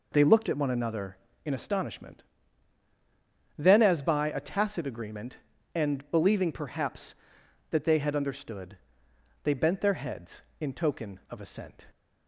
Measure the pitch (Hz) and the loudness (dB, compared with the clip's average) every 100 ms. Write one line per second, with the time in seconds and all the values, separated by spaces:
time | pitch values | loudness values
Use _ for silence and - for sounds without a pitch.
0 | _ 147 147 220 - 147 135 123 117 107 | _ 4 6 6 4 0 0 0 -2 -2
1 | 95 - _ _ 156 131 - 196 131 - | -6 -8 _ _ -6 -6 -2 -4 -4 -10
2 | - - _ _ _ _ _ _ _ _ | -16 -20 _ _ _ _ _ _ _ _
3 | _ _ _ _ _ - 160 214 214 165 | _ _ _ _ _ 2 6 8 6 4
4 | 139 147 151 143 - 196 208 - 139 117 | 2 0 0 -4 -4 -2 -2 -2 -6 -6
5 | 107 107 120 - _ _ _ 170 147 139 | -8 -8 -10 -12 _ _ _ -2 0 -2
6 | - 165 180 208 180 - 135 165 139 - | 0 2 4 2 0 -2 -8 -4 -4 -4
7 | - - _ - _ _ _ 156 156 160 | -14 -16 _ -20 _ _ _ -2 2 2
8 | 147 147 139 131 - 101 92 95 _ _ | 2 -2 -2 -6 -10 -10 -10 -14 _ _
9 | _ _ _ _ 147 135 160 190 202 156 | _ _ _ _ -2 2 0 2 0 -2
10 | 135 95 87 - _ _ 147 131 160 139 | -6 -8 -12 -18 _ _ -8 0 -2 -2
11 | 107 95 _ 110 101 - 80 - - _ | -10 -10 _ -12 -10 -12 -14 -16 -20 _
12 | _ _ | _ _